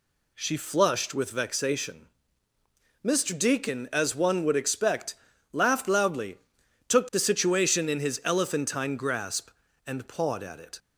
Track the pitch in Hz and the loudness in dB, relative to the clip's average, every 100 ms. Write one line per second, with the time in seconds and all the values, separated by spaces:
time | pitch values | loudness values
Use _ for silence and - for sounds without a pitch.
0 | _ _ _ - - 156 - 151 190 120 | _ _ _ -10 -6 -6 -2 4 4 4
1 | - 135 127 120 120 - 139 143 - 80 | -2 -4 -4 -4 -4 -2 -2 -2 -6 -12
2 | 78 _ _ _ _ _ _ _ _ _ | -20 _ _ _ _ _ _ _ _ _
3 | 208 285 - 165 220 262 - 127 123 147 | 0 0 -2 0 2 2 0 -6 -2 0
4 | 156 131 180 185 156 143 135 - 214 143 | 0 2 2 2 2 2 0 0 0 0
5 | - - _ _ _ 143 214 262 - 202 | -6 -14 _ _ _ 0 2 2 2 2
6 | 196 143 104 87 _ _ _ _ _ 240 | 2 0 -8 -10 _ _ _ _ _ 4
7 | 247 196 - 202 180 185 185 175 156 147 | 4 -2 0 2 2 4 2 2 0 0
8 | 143 123 - 180 175 151 143 139 135 135 | -2 -2 0 0 0 0 -2 -2 -4 -2
9 | 135 120 98 - - _ _ _ - 131 | -2 -4 -4 -8 -8 _ _ _ -10 -10
10 | 120 - 160 107 95 80 82 - _ | -8 -2 -2 -2 -8 -12 -16 -18 _